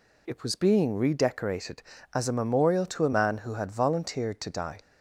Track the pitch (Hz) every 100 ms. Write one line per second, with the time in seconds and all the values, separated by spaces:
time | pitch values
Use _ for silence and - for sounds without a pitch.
0 | _ _ - - 123 - 185 214 143 101
1 | 131 151 127 - 107 90 - - - -
2 | - 127 123 120 113 123 160 185 185 -
3 | 151 110 107 107 120 110 98 110 131 165
4 | 160 135 113 104 - 90 85 - _ _